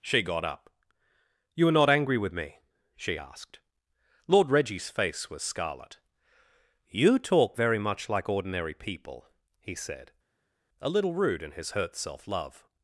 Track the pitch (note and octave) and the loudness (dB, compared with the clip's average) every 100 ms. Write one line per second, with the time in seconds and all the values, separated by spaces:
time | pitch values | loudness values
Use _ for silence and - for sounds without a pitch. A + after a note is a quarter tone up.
0 | - B2+ F2+ E2 E2 C#2+ _ _ _ _ | 0 0 0 -2 -2 -8 _ _ _ _
1 | _ _ _ _ _ - E3 D#3 C#3+ C#3+ | _ _ _ _ _ 2 4 6 6 6
2 | C#3 B2 G2 F2 D2+ - _ _ _ - | 4 2 0 -4 -8 -12 _ _ _ -10
3 | - D#2 C#2 - - - _ _ _ _ | -6 -6 -8 -18 -20 -20 _ _ _ _
4 | _ _ - G3 D3+ C#3+ C3+ F#2 - - | _ _ 4 4 6 2 2 -6 -8 -2
5 | F#2+ - - D2 - - E2 C2+ - - | -2 -2 -12 -10 -8 -6 -6 -8 -16 -20
6 | _ _ _ _ _ _ _ _ _ G2 | _ _ _ _ _ _ _ _ _ 4
7 | E3 B3+ - F3 A#2 - A#2 A2+ G#2 G2 | 4 4 4 4 4 2 2 2 0 -4
8 | - G2+ G2+ G2 F#2 F#2 D#2+ D2+ - F2 | -2 -2 0 -4 -2 -4 -6 -8 -10 -10
9 | - B1 _ _ _ _ - F2 - C#2 | -12 -16 _ _ _ _ -14 -12 -10 -12
10 | - _ _ _ _ _ _ _ C#3+ G3 | -14 _ _ _ _ _ _ _ -4 -2
11 | G3 E3+ F3+ E2 D#2 D#2 D#2+ G#2 E2+ - | -2 0 -2 -2 -8 -10 -6 -4 -4 -6
12 | - C2+ - F#2+ C#2 - _ _ | -10 -10 -6 -6 -6 -14 _ _